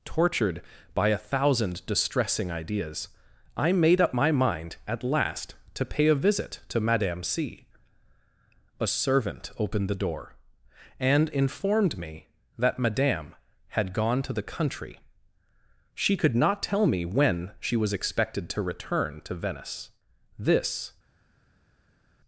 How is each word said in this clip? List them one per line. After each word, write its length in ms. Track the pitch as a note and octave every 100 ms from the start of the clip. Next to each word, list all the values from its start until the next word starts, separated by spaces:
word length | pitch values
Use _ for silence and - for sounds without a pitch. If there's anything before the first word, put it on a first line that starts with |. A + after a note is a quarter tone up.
Tortured 580 | - - E3+ - G2+ E2 - - -
by 160 | - G#2
a 80 | G#2
thousand 680 | - C3+ C#3+ A#2+ G2+ F2+
distressing 640 | - G#2 - B2+ G#2+ - F2+
ideas, 580 | E2 D#2+ G#2 D#2 D2+ - - - - -
I 160 | - D3
made 300 | F#3+ D#3+ F3
up 120 | F3+
my 180 | B2 D3
mind 460 | C#3+ B2+ E2 E2 - -
at 160 | A2+
last 520 | B2 D3 F2 - - - -
to 100 | -
pay 220 | - - D3+
a 80 |
visit 460 | C#3+ F3+ G3+ - - -
to 100 | A#2
Madame 440 | A2 A#2 G2 F2
C. 440 | F2 - D3 - - _ _ _ _ _ _ _ _ _ _ _
A 80 | G#2+
servant 640 | - - C3+ A2 D2 - -
opened 320 | G#2+ G#2 F#2+
the 60 |
door, 420 | G2 F#2+ D2 - - - _ - - - -
and 300 | C3 D3 D#3
informed 680 | C#3 C3+ - G3 G#3+ G3+ -
me 300 | E2 D#2 _ _ _ -
that 220 | A#2+ -
madame 560 | A#2+ G#2+ C#3 E2+ D2 - _ _ _
had 240 | - G2
gone 280 | F#2+ A2 B2+
to 100 | C3+
the 100 | G#2+
country; 560 | - - D3+ - A1+ - - _ _ _ _ _ _ _ _
she 240 | - - G3
could 180 | D3+
not 300 | A#2 E3 G3+
tell 220 | - G#3 G3
me 180 | F#2
when 480 | F2 G#2+ C#3 E2+ F#2 -
she 160 | -
was 160 | A#2 G#2+
expected 600 | G2 - - A2 - F2
to 100 | -
return 580 | F2+ F2 - E3+ D#2+ D2+
to 100 | -
Venice. 560 | F2 G2 C#2+ - - - _ _ _ _ -
This 560 | A2+ D#3+ - - - _ _ _ _ _ _ _ _ _ _ _ _ _